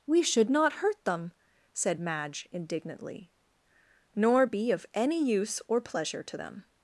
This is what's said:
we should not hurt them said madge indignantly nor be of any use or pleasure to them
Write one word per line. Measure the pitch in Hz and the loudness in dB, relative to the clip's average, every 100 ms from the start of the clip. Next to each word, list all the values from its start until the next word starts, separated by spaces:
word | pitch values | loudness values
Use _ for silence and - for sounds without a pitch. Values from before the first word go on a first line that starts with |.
we | - 330 | 4 4
should | 311 233 220 | 4 4 4
not | 285 311 | 4 2
hurt | - 403 415 | 2 -2 0
them | - 170 170 _ _ _ _ | -2 -2 -6 _ _ _ _
said | - 202 165 | -4 -2 -2
madge | 170 156 147 143 - | -4 -4 -6 -10 -10
indignantly | 180 160 165 156 - - - 175 _ _ _ _ _ _ _ _ 208 | -10 -6 -6 -6 -12 -12 -14 -18 _ _ _ _ _ _ _ _ 0
nor | 226 254 | 4 4
be | 254 208 233 | 4 2 0
of | 214 - | -2 -2
any | 202 262 330 | 0 0 2
use | 277 208 208 - - | 2 0 0 -6 -2
or | 233 | -2
pleasure | 240 170 151 147 | -2 -6 -4 -8
to | - | -10
them | 151 - 202 - _ | -10 -10 -14 -20 _